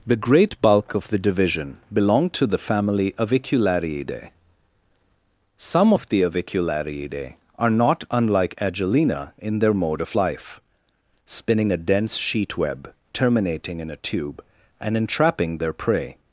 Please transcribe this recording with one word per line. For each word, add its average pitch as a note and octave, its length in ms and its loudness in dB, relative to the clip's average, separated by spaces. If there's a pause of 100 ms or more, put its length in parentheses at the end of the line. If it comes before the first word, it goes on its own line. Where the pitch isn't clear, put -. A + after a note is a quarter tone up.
The A#2+ 100 4
great C#3 460 2
bulk G#2 340 4
of G2 140 -4
the G#2 100 0
division F2 580 0 (160)
belong G#2+ 380 2
to - 160 0
the F#2+ 100 0
family G2+ 640 0
Aviculariidae. F2+ 1080 -2 (1300)
Some G#3 360 4
of - 160 2
the G2+ 140 2
Aviculariidae D2+ 1120 -4 (220)
are A#2 140 0
not A#2+ 380 0
unlike G#2 520 0
Agelena F#2+ 760 -2
in G#2+ 200 -4
their G#2+ 140 4
mode D#2+ 300 -2
of - 120 -8
life, F2+ 460 -4 (680)
spinning A2 440 0
a F2 80 0
dense G2 380 0
sheet - 420 -2
web C#2+ 340 -4 (220)
terminating F#2 680 0
in D#2+ 120 -8
a C#2+ 40 -10
tube, D2 480 -6 (360)
and A2 180 -2
entrapping G#2+ 600 0
their D#2+ 120 -2
prey. D#2 460 -4 (140)